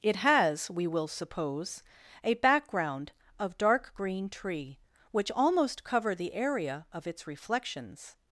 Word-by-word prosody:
It 215 -1 +2
has, 250 - +5
we 175 -1 -2
will 165 -2 -1
suppose, 160 0 -6 0.4
a 230 - +3
background 205 - +2 0.3
of 195 -3 -5
dark 230 +5 +4
green 195 -1 -4
tree, 150 -10 -7 0.3
which 210 -2 0
almost 300 +2 +2
cover 225 -4 +1
the 175 -1 -6
area 190 - -2
of 170 0 -10
its 170 0 -8
reflections. 215 - -6
195 Hz, 135 wpm, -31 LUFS, 160-235 Hz, 0.4 s, has